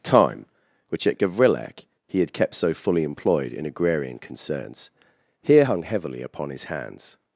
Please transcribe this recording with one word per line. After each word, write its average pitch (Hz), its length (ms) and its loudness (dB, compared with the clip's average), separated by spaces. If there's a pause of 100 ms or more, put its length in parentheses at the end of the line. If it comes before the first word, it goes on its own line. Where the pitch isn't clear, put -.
Time, 65 420 4 (440)
which - 180 -2
at 73 120 0
Gavrillac 90 680 0 (220)
he 95 120 0
had 82 140 0
kept - 220 -2
so 82 180 0
fully 85 300 -2
employed 73 480 -2
in 76 140 -8
agrarian 73 520 -2
concerns, - 720 -10 (520)
here 147 240 8
hung 104 200 0
heavily 82 380 -6
upon 71 280 -8
his 67 160 -10
hands. 57 520 -10 (180)